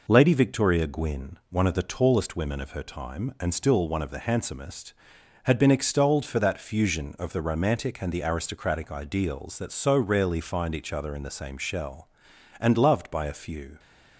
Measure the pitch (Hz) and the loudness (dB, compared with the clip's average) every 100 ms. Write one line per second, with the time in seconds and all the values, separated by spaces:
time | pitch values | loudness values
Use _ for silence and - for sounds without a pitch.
0 | - 113 147 139 117 - 101 85 80 73 | 8 8 8 6 2 4 4 4 0 -2
1 | 80 69 67 - _ 90 92 90 - - | -4 -4 -8 -16 _ 2 2 2 -4 2
2 | 127 120 - 87 73 69 67 - - - | 4 4 0 -4 -4 -4 -6 -8 -10 -10
3 | 64 69 120 - 87 - 139 113 82 80 | -10 -6 -8 -4 -4 0 2 2 2 -2
4 | 71 71 - 117 - 67 71 - - _ | -4 -6 -2 -2 -2 -10 -12 -14 -18 _
5 | - - _ _ - 117 139 135 - - | -20 -20 _ _ 0 4 6 6 2 2
6 | 143 151 - 117 101 90 - 107 104 82 | 4 2 0 0 2 0 -4 0 2 0
7 | 71 - 87 90 80 80 98 113 131 - | -6 -6 -6 -2 -2 0 0 0 -4 -4
8 | 92 85 80 82 - - 92 80 78 73 | -4 -2 -2 -2 -4 -6 -2 -4 -4 -10
9 | 73 98 90 65 - - - - 143 139 | -4 -2 -2 -4 -10 -12 -10 -2 2 2
10 | 101 101 92 82 - 90 85 80 - 76 | 4 2 2 0 -2 -2 -2 -4 -6 -6
11 | 76 73 69 - 69 67 - 90 71 67 | -6 -6 -8 -10 -10 -8 -6 -6 -6 -10
12 | - _ _ - - - 117 117 143 113 | -20 _ _ -20 -20 -2 2 4 4 2
13 | - 78 73 71 - 76 69 76 _ _ | -2 -4 -4 -6 -10 -10 -12 -18 _ _
14 | _ | _